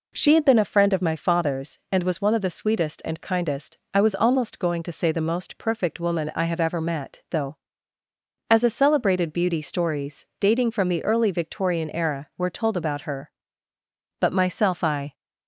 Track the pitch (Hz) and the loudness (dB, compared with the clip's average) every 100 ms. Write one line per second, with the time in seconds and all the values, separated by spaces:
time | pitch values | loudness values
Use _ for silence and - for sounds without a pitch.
0 | _ - 285 320 285 233 202 208 202 190 | _ 0 4 6 6 4 4 2 4 2
1 | 175 160 - 175 160 135 139 - _ 185 | 0 0 0 0 0 -4 -8 -14 _ -2
2 | 175 175 202 220 185 - 214 220 156 - | 0 0 0 0 -2 -2 -2 0 0 -4
3 | - 160 - 180 165 143 - - _ 202 | -6 -8 -4 -2 -2 -4 -8 -18 _ 2
4 | 214 196 226 262 240 - 175 170 165 - | 2 2 2 2 -2 -4 -2 -2 -4 -2
5 | 165 160 160 175 - - - 226 175 - | 0 0 0 -2 -6 -6 -4 -2 -4 -2
6 | 170 170 151 - 165 165 165 170 160 160 | -2 -2 -2 -2 -2 0 0 0 -2 -4
7 | 135 - _ 160 139 147 _ _ _ _ | -6 -14 _ -4 -4 -8 _ _ _ _
8 | _ _ _ _ _ 226 233 - 285 294 | _ _ _ _ _ 2 2 2 2 4
9 | 208 180 165 175 175 165 - - 170 151 | 2 0 0 0 0 -2 -4 -2 0 -2
10 | 143 - - _ 196 226 240 220 180 175 | -4 -10 -20 _ 2 4 2 0 0 0
11 | - 226 220 175 165 - 190 170 160 - | 0 2 2 0 -6 -2 -2 0 -2 -2
12 | 165 139 147 - 180 - 220 185 151 143 | -2 -2 -8 -4 -4 -2 -2 -2 -4 -4
13 | - 139 143 _ _ _ _ _ _ _ | -6 -8 -10 _ _ _ _ _ _ _
14 | _ _ 170 190 185 - 202 180 165 147 | _ _ 0 0 -2 0 -2 0 -2 -2
15 | 143 _ _ _ | -6 _ _ _